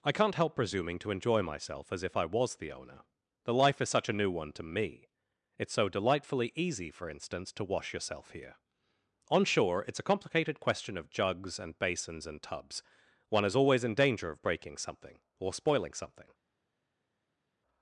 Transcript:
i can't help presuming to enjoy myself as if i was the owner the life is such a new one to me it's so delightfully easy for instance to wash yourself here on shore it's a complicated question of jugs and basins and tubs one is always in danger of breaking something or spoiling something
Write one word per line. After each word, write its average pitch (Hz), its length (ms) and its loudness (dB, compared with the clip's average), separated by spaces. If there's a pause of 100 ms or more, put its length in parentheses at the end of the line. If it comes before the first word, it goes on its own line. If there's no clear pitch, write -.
i 147 80 2
can't 208 220 4
help 160 220 2
presuming 87 440 -2
to 107 120 -4
enjoy 107 320 2
myself 73 500 -6
as 87 80 -4
if 90 160 -4
i 92 80 2
was 117 300 -2
the 76 160 -10
owner 65 300 -16 (420)
the 117 100 -2
life 135 280 6
is 123 80 0
such - 200 2
a 117 60 0
new 101 160 2
one 80 240 -4
to - 80 -12
me 80 460 -4 (500)
it's - 160 -6
so 104 160 2
delightfully 120 640 0
easy 135 360 -4
for 85 200 -10
instance 87 420 -8
to 104 140 -4
wash 90 260 -2
yourself - 380 -8
here 65 240 -16 (760)
on 185 160 6
shore 98 420 2
it's - 140 -8
a - 80 -6
complicated 165 500 0
question - 380 -2
of 80 140 -8
jugs 92 480 -2
and 85 200 -12
basins 85 480 -4
and 76 160 -10
tubs - 400 -10 (460)
one 104 160 4
is 98 100 2
always 135 300 6
in 113 100 0
danger 123 360 2
of 73 100 -10
breaking 80 380 -4
something - 420 -12 (180)
or 92 140 -4
spoiling 113 400 0
something - 360 -14 (1500)